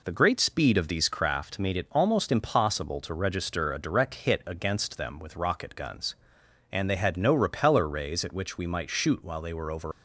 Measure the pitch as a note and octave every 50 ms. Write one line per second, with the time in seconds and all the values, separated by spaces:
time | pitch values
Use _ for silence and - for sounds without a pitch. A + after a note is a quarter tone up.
0 | _ F#2+ E2+ - D3 G#3 B3+ - - - _ E3 D#3 C3 G#2+ F#2+ E2 D#2 F2 E2
1 | - - - - E2+ D#2 C#2 C#2+ D2 - - - G2 F#2+ F#2 F2+ E2 _ - C#3+
2 | F3 G#3+ A3+ G#3 - - C3 A2 - - - B2 G#2+ A2 - - D#2 D2 C#2+ C#2+
3 | - - E2 D#2+ G2 G2 F#2 F#2+ - - - E2+ D#2 D2+ C#2 D2 - D#2 E2+ A#2
4 | C3 - - - - C3 G#2 - - F2 F#2 F2 - G2 G2+ G2+ - - - -
5 | D2 A#1+ C#2 D#2 - D2+ - E2 F2 F2 E2+ - - D#2+ - - D2 A#1 G1+ -
6 | - - - _ _ _ _ _ _ _ _ _ _ _ - F#2+ G2 F#2+ G2 F2+
7 | G2+ G2 E2+ F2+ F#2+ B2+ D#3 C#3+ G#2 E2+ - - - D3+ D#3 A#2 E2 D2+ D2 D2+
8 | D2 D2 E2 F2+ - - - F#2 F#2 - - - F2 E2+ F2 F2 D#2+ - - -
9 | - D#3+ B2+ - - F2+ D#2+ D#2+ D#2+ E2+ E2 E2 D#2+ D#2 D#2 D#2+ D#2 D#2+ D#2+ _